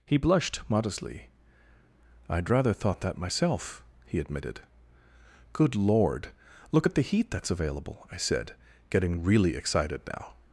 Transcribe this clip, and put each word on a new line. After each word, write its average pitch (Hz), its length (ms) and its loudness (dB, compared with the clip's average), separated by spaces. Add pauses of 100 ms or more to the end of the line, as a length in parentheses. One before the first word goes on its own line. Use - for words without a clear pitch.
He 147 100 2
blushed 156 500 2
modestly. 104 600 -2 (960)
"I'd 87 220 -2
rather 123 240 4
thought - 280 -2
that - 180 -4
myself," - 640 -4 (240)
he - 100 -4
admitted. 71 440 -6 (920)
"Good 147 220 2
Lord, 101 540 2 (420)
look 156 160 4
at 180 100 0
the - 60 4
heat 208 300 0
that's - 200 -6
available!" 76 580 -4
I - 80 -14
said, - 380 -4 (360)
getting 87 340 0
really 92 320 4
excited 73 500 -2
now. - 300 -12 (160)